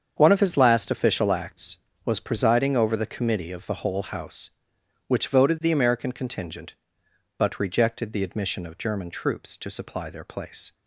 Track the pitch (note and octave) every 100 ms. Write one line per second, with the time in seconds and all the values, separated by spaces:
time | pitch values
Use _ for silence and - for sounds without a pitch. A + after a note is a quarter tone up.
0 | _ - D#3 G3 F#3+ D3 B2+ A#2 - A#2
1 | A2+ - G2+ F2+ F2+ - - - _ _
2 | - A2 - A2+ A#2+ A#2+ C#3 C3 A2 A2
3 | A2 - A#2 G#2+ E2+ F2+ - G2 G2+ F#2+
4 | - F#2 D#2+ - - _ _ _ _ _
5 | _ B2+ - C3+ C#3 D#3+ E3 D#3 B2 A#2+
6 | C3 - B2+ - E2+ E2+ - _ _ _
7 | _ _ _ _ G#2 - G2 - A2+ -
8 | G#2+ A2 F#2+ A2 G2 - E2+ E2 A2 G#2
9 | F2 - D3 - - - G2 - - -
10 | E2 D#2+ D#2 - E2 - - _